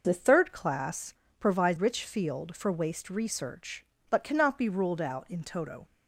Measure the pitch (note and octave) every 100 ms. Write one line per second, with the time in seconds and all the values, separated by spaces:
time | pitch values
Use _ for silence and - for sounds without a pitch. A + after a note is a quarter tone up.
0 | F3+ F3+ - D4+ F4+ - E3 C3+ C3+ -
1 | - _ _ _ G#3+ F#3 F3+ E3 G#3+ -
2 | - A3 E3 C3+ E3 - G#3 E3+ D#3+ E3
3 | - F#3+ A3+ - C3 - - - _ _
4 | _ A3+ - D4+ D4 C4+ A#3 F#3 F#3 E3+
5 | D#3 C3 - F3 D#3 F#3 D3 - - _